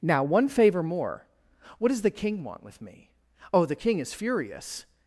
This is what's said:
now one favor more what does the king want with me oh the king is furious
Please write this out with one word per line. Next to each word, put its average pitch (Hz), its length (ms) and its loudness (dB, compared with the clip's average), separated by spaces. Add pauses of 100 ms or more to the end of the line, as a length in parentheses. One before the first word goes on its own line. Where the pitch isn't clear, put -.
now 156 220 2
one 196 260 2
favor 208 320 4
more 160 460 -6 (500)
what 233 120 2
does 254 120 0
the 208 100 2
king 208 320 -6
want 101 200 -12
with - 180 -20
me 92 300 -20 (420)
oh 175 140 6
the 143 80 -2
king 226 240 0
is 131 160 -6
furious 165 760 -8 (200)